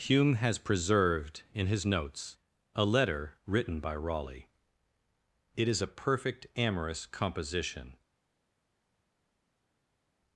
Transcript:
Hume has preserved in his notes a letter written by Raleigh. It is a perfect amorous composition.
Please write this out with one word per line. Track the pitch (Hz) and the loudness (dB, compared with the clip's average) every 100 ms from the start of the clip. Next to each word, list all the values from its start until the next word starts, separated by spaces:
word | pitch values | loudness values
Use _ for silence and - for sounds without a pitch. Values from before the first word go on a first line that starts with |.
| - | 4
Hume | 135 143 120 | 4 6 4
has | 120 101 | 0 0
preserved | - 98 82 107 90 82 76 - - | 0 0 4 4 4 2 -4 -16 -10
in | 107 95 | -2 0
his | 107 | 0
notes | 101 92 71 - - - _ _ _ | 2 0 -2 -10 -16 -18 _ _ _
a | - | 0
letter | 104 123 120 73 76 _ | 2 4 2 -2 -6 _
written | - 92 85 80 | -2 -2 0 -4
by | 78 76 | -4 -6
Raleigh. | 82 80 69 65 - _ _ _ _ _ _ _ _ _ _ - | -4 -4 -6 -12 -20 _ _ _ _ _ _ _ _ _ _ -2
It | 113 | 0
is | 107 | 0
a | 98 | -4
perfect | - - 131 131 123 - | -4 -2 0 -2 -8 -10
amorous | - 117 92 80 80 | -2 0 0 -4 -6
composition. | - - 98 85 78 87 80 - 64 - _ _ _ _ _ _ _ _ _ _ _ _ _ _ _ _ _ _ _ _ _ _ _ | -10 -4 -2 -2 -4 -4 -4 -8 -14 -20 _ _ _ _ _ _ _ _ _ _ _ _ _ _ _ _ _ _ _ _ _ _ _